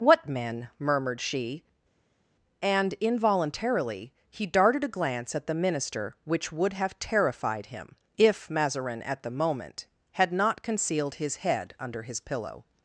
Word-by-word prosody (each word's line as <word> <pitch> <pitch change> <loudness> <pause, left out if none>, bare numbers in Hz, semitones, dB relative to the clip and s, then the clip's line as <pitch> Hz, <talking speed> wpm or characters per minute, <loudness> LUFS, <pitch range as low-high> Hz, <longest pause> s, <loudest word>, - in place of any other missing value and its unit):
"What 325 +6 +8
men!" 120 -2 -5
murmured 135 -4 0
she. 135 +3 -3 1.0
And, 195 0 +3
involuntarily, 200 - +1 0.2
he 215 - -5
darted 205 +10 +5
a 285 - 0
glance 125 -10 -3
at 150 -2 -4
the 160 - -1
minister 145 - -2
which 165 +1 -1
would 185 +5 0
have 190 -1 -3
terrified 120 - 0
him, - - -13 0.2
if 215 -5 +5
Mazarin, 130 -6 -1
at 135 0 -5
the 120 - -6
moment, 150 -1 -3 0.2
had 185 -1 +3
not 205 +4 +2
concealed 160 - -1
his 150 -3 -3
head - - -1
under 120 -3 -7
his 120 -1 -5
pillow. - - -7
155 Hz, 145 wpm, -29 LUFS, 125-195 Hz, 1.0 s, What